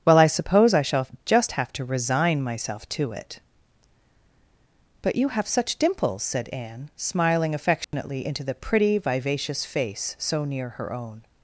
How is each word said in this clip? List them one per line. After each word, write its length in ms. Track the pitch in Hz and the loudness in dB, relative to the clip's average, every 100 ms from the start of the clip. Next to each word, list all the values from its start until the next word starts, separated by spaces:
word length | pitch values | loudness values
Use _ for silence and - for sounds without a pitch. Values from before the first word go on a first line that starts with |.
Well, 140 | - 160 | 8 8
I 100 | 160 | 8
suppose 460 | - - 196 233 | 4 4 6 6
I 80 | 180 | 4
shall 260 | 139 139 131 - | 2 -2 -2 -10
just 280 | - 226 233 | 2 2 4
have 180 | - 123 | -4 -4
to 120 | - | -6
resign 560 | 127 131 120 131 170 151 | -4 -4 0 2 2 0
myself 480 | 127 117 - 107 - | -2 -6 -6 -10 -8
to 220 | - 139 | -4 -4
it." 280 | 107 - - _ _ _ _ _ _ _ _ _ _ _ _ _ _ _ _ | -4 -12 -20 _ _ _ _ _ _ _ _ _ _ _ _ _ _ _ _
"But 120 | 190 | -2
you 140 | - 269 | 0 0
have 180 | 220 202 | -2 -2
such 300 | - 240 - | -2 -2 0
dimples," 460 | 330 381 131 98 | 0 2 -2 -2
said 260 | - 131 - | -4 -4 -6
Anne, 400 | 131 113 117 143 - | -10 -10 -12 -14 -8
smiling 560 | - 180 165 165 160 | -4 0 2 2 0
affectionately 720 | 151 - 160 - 147 - 135 | 0 0 0 -2 -6 -6 -6
into 180 | - 139 | -4 -4
the 120 | 135 | -6
pretty, 440 | 127 - 220 208 208 | -6 0 2 4 2
vivacious 680 | 143 127 135 143 - 139 - | 0 0 0 -2 -4 -6 -4
face 500 | 151 117 98 - - | -4 -4 -6 -10 -6
so 280 | - 156 147 | -4 -2 -2
near 240 | 135 127 | -4 -6
her 240 | - 101 | -8 -8
own. 320 | 123 117 110 113 _ | -6 -8 -14 -20 _